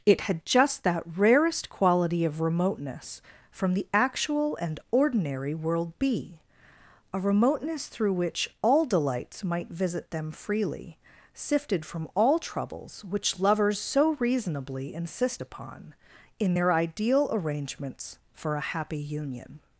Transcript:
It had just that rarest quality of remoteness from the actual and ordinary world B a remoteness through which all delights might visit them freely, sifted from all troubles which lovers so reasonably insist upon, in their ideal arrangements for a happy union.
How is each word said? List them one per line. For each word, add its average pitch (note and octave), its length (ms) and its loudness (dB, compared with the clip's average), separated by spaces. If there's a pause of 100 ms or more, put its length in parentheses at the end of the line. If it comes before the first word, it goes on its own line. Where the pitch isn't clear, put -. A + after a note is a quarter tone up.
It G3+ 160 8
had E3 240 -2
just - 380 4
that F3 200 0 (120)
rarest B3+ 540 4
quality F3 560 2
of D#3 160 -2
remoteness E3 800 -2 (300)
from F3+ 240 0
the F#3+ 180 -2
actual D4 640 0
and D#3+ 220 -6 (120)
ordinary E3 640 2
world E3 460 -2
B A#3+ 380 -2 (760)
a G3 60 -2
remoteness B3 680 2
through G#3 260 -2
which F3 360 -2 (140)
all C#4 240 4
delights C#3+ 560 -2
might F3 260 -4
visit E3+ 440 -4
them D#3 180 -6
freely, F#3+ 680 -4 (380)
sifted G#3 500 -2
from D#3+ 300 -6
all C4 240 4
troubles - 720 -8
which G3+ 300 -4
lovers G#3 400 4
so D4+ 400 2
reasonably D3 760 -2
insist F3 480 -4
upon, - 540 -14 (440)
in F3+ 180 2
their F3+ 180 4
ideal G#3 580 2
arrangements D3 880 -4 (160)
for D3+ 220 -4
a - 180 -6
happy D#3+ 240 -6
union. D3 600 -8 (200)